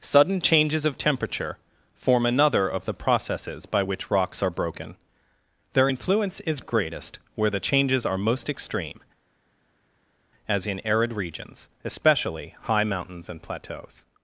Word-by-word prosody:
Sudden 175 Hz, +7 st, +5 dB
changes 155 Hz, -1 st, +4 dB
of 155 Hz, -3 st, 0 dB
temperature 150 Hz, -4 st, -1 dB, 0.4 s
form 125 Hz, -2 st, +2 dB
another 125 Hz, -4 st, +4 dB
of -, -, -4 dB
the -, -, -2 dB
processes -, -, -1 dB
by 100 Hz, -, +1 dB
which 95 Hz, 0 st, -4 dB
rocks 95 Hz, -2 st, +1 dB
are 95 Hz, -, +2 dB
broken. 85 Hz, -1 st, -6 dB, 0.8 s
Their 135 Hz, 0 st, +5 dB
influence 190 Hz, +9 st, 0 dB
is 155 Hz, -4 st, -1 dB
greatest 105 Hz, -10 st, -3 dB, 0.2 s
where 110 Hz, 0 st, +1 dB
the 100 Hz, -, -2 dB
changes 135 Hz, +1 st, +2 dB
are 95 Hz, -, 0 dB
most 115 Hz, +5 st, 0 dB
extreme, -, -, -4 dB, 1.5 s
as 100 Hz, -1 st, 0 dB
in 95 Hz, -2 st, -2 dB
arid 115 Hz, +2 st, +2 dB
regions, 95 Hz, -7 st, -7 dB, 0.2 s
especially -, -, +1 dB
high 110 Hz, -1 st, +2 dB
mountains 90 Hz, -4 st, -5 dB
and 80 Hz, -2 st, -10 dB
plateaus. -, -, -10 dB
115 Hz, 140 wpm, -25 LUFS, 95-145 Hz, 1.5 s, Sudden